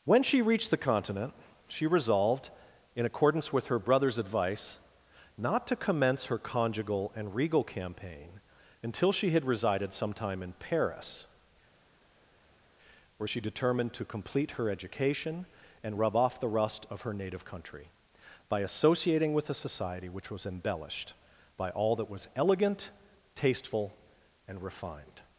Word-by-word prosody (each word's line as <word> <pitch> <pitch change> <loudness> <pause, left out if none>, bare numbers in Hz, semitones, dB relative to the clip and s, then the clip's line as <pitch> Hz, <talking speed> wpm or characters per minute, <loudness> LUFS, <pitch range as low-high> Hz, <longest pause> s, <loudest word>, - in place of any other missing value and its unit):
When 220 - +8
she 270 -1 +6
reached 225 -1 +3
the - - +5
Continent, - - 0 0.3
she 155 - -2
resolved, 130 - +3 0.5
in 120 0 0
accordance 150 +5 +3
with 130 -3 +2
her 120 - +2
brother's 130 +2 +4
advice, 105 -3 -2 0.6
not 240 +3 0
to 250 - +2
commence 135 - +2
her 120 -4 -2
conjugal 110 -4 -1
and 105 -2 -7
regal 155 +6 +3
campaign 90 -1 -11 0.4
until 115 - +2
she 195 0 +2
had 165 -4 +3
resided 100 -5 +1
some 105 +2 -2
time 100 -3 -5
in 90 0 -9
Paris, - - -3 1.9
where 105 - -4
she 120 +2 -2
determined 120 +2 0
to - - -7
complete 115 +8 -3
her 115 -3 -1
education, 140 - -2 0.4
and 105 -1 -5
rub 110 0 +2
off 125 +1 +3
the - - +1
rust 110 0 0
of - - -10
her 110 -3 -5
native 95 -3 -8
country, - - -14 0.6
by 105 - +1
associating 160 - +4
with 150 0 0
a - - 0
society 90 -6 -5
which 95 +1 -11
was 100 -2 -7
embellished 90 -3 -5 0.4
by - - -3
all 110 +3 +2
that 110 -2 -4
was 100 -2 -9
elegant, 195 +6 +3 0.4
tasteful, 120 -6 0 0.5
and 95 -1 -12
refined. 95 -1 -11
115 Hz, 145 wpm, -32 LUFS, 100-150 Hz, 1.9 s, When